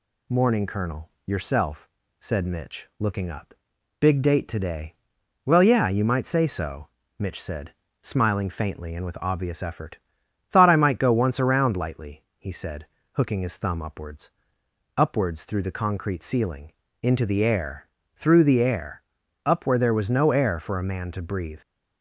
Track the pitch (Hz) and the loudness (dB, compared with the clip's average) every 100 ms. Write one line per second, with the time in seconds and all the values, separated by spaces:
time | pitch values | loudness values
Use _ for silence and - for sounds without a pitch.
0 | _ _ _ 123 123 110 101 104 90 78 | _ _ _ 0 2 2 -2 -4 -6 -6
1 | 80 _ - 98 - 127 80 76 _ _ | -12 _ -4 -4 0 0 0 -6 _ _
2 | _ _ - 107 90 87 65 - - _ | _ _ -2 -2 -2 -6 -8 -16 -18 _
3 | 104 101 90 71 - - _ _ _ _ | -4 -2 -6 -8 -14 -20 _ _ _ _
4 | 151 143 143 143 - 110 92 78 80 _ | 4 4 2 2 0 -4 -4 -6 -10 _
5 | _ _ _ _ - 170 196 240 107 98 | _ _ _ _ 2 4 6 4 2 0
6 | 110 127 - 170 160 - 76 71 73 _ | 2 0 0 0 0 -2 -6 -8 -16 _
7 | _ _ 101 - - 78 71 _ _ _ | _ _ -6 -6 -8 -8 -10 _ _ _
8 | - 135 113 101 98 - 104 - 85 85 | -6 0 2 2 -2 -4 -4 -4 -8 -6
9 | 90 - 92 90 87 85 87 - 78 - | -6 -6 -6 -4 -6 -6 -8 -8 -16 -16
10 | _ _ _ _ _ 190 180 160 147 123 | _ _ _ _ _ 6 6 6 4 4
11 | 127 117 127 123 127 131 135 90 80 78 | 2 4 2 2 2 2 2 0 -6 -8
12 | 76 76 _ _ 98 - 85 76 - _ | -14 -14 _ _ -10 -8 -8 -10 -14 _
13 | _ - 123 98 90 - 98 85 78 - | _ -4 -2 -2 -4 -4 -4 -4 -6 -10
14 | 76 73 - _ _ _ _ _ _ - | -14 -14 -20 _ _ _ _ _ _ 0
15 | 156 110 92 80 - 104 95 - 107 101 | 0 0 -2 -4 -4 -4 -4 -4 -4 -4
16 | 107 90 - 131 101 71 76 _ _ _ | -6 -6 -2 -2 -2 -6 -16 _ _ _
17 | 123 127 110 101 110 104 73 71 _ _ | 0 2 2 2 2 0 -4 -10 _ _
18 | _ _ 151 170 147 123 123 104 73 - | _ _ 6 6 8 4 2 0 -6 -16
19 | _ _ _ _ 139 165 - 127 120 110 | _ _ _ _ -2 0 2 2 4 2
20 | 101 127 151 131 123 85 - 92 92 92 | 2 2 2 2 0 -2 -4 -4 -2 -4
21 | 90 85 85 98 82 76 _ _ _ _ | -6 -8 -6 -4 -6 -10 _ _ _ _